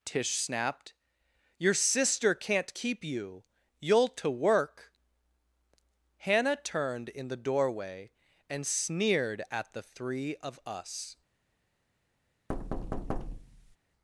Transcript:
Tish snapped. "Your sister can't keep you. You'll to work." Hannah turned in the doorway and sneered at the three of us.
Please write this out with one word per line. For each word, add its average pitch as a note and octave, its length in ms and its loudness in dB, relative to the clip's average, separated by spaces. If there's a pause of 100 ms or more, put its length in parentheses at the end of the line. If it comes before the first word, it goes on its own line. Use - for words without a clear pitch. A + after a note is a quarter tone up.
Tish - 300 -2
snapped. - 580 -2 (640)
"Your F#3+ 160 4
sister - 640 4
can't G3 380 0
keep A#3+ 300 -2
you. G#2 400 -4 (360)
You'll G#3+ 300 6
to - 200 -2
work." D3 640 2 (1200)
Hannah A#3+ 380 2
turned C3 520 -4
in C3 200 -8
the C3 80 -4
doorway A2+ 760 -2 (360)
and C#3+ 180 -6
sneered D#3+ 840 0
at A2+ 220 -6
the A2 100 -8
three C3 540 -6
of C3 300 -12
us. - 500 -10 (3000)